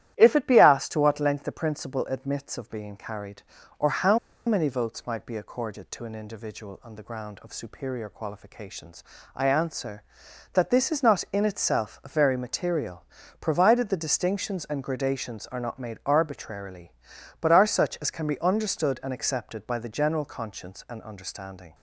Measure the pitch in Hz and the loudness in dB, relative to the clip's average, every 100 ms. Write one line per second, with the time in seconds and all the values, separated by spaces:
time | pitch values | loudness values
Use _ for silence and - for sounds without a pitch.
0 | _ - 226 294 - 240 165 135 - 156 | _ 8 8 8 6 10 10 8 0 2
1 | 147 147 147 143 - - 156 151 139 131 | 2 4 0 0 -4 -4 -4 -4 -6 -4
2 | - 127 139 139 - - 110 110 104 101 | -2 -4 -4 -6 -6 -12 -8 -10 -10 -12
3 | - 110 101 101 _ - - _ 147 - | -10 -8 -8 -14 _ -20 -20 _ -2 2
4 | 185 220 _ _ 233 208 151 127 117 - | 2 2 _ _ -2 2 0 0 -2 -4
5 | - 113 - 113 - - 113 107 - - | -8 -8 -6 -8 -8 -8 -6 -8 -12 -10
6 | 117 110 107 107 110 101 104 98 120 107 | -10 -10 -10 -10 -10 -10 -14 -14 -14 -16
7 | 104 113 107 101 - - 113 - 135 127 | -10 -8 -8 -12 -14 -12 -14 -8 -6 -4
8 | 107 - 107 101 - - 98 - 85 - | -8 -8 -8 -8 -16 -14 -14 -14 -16 -18
9 | - - - - 135 143 165 - 117 104 | -20 -20 -18 -2 0 2 0 -6 -10 -12
10 | _ _ - - - - 170 247 - 302 | _ _ -20 -20 -2 0 4 2 2 2
11 | 247 190 - 202 208 - - 131 107 - | 2 2 0 0 0 -2 -2 0 -2 -10
12 | - 156 143 127 123 - 180 165 107 87 | -4 2 4 2 -4 -4 -2 -2 -2 -8
13 | _ - - _ - 151 190 240 226 170 | _ -20 -20 _ -2 4 6 6 2 -2
14 | 156 - 180 196 - 190 - 143 131 127 | -2 0 0 0 -4 -6 -4 -6 -4 -2
15 | 135 135 - 110 - 127 120 - 123 113 | -2 -2 -6 -10 -8 -6 -6 -6 -10 -6
16 | - 147 156 120 - 101 98 90 85 _ | 2 2 2 -6 -10 -10 -10 -12 -18 _
17 | - - - _ 160 170 214 - 151 - | -20 -20 -20 _ 6 6 6 2 0 0
18 | 143 - 151 147 175 214 214 - 147 131 | -8 -4 -4 0 0 0 -2 -2 -2 -2
19 | 139 127 - 127 - 110 - 120 113 117 | -6 -6 -4 -4 -6 -12 -6 -6 -4 -2
20 | 151 160 147 - 110 - 90 - - 113 | 0 0 -6 -8 -8 -8 -14 -14 -12 -12
21 | 110 98 92 - 98 92 87 - | -12 -12 -12 -12 -12 -12 -18 -20